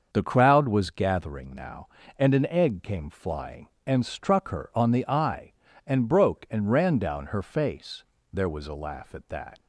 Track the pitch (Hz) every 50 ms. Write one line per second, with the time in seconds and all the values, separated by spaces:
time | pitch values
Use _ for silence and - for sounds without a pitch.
0 | _ _ - 104 95 - - 127 123 139 143 147 147 123 104 104 95 82 - -
1 | 101 95 92 90 - 78 71 67 65 65 65 65 - 120 120 127 - _ _ -
2 | - - - - 135 135 139 135 139 147 165 175 180 143 104 87 - - 95 85
3 | 73 76 - - - 92 78 73 65 64 - - 110 _ _ _ _ - 135 127
4 | 117 - - - - - 196 190 _ - 101 76 - - _ 113 117 117 120 123
5 | - - 135 151 156 135 - - - - _ _ _ _ _ - _ - 135 131
6 | 120 113 151 196 196 113 87 _ - _ - 110 101 101 120 147 175 190 160 113
7 | 98 80 73 73 71 - - 101 - - - 156 151 123 73 69 - - - -
8 | _ _ _ _ _ _ - 92 95 87 76 76 71 76 76 73 76 76 71 -
9 | - - - - _ _ 78 73 64 53 - - _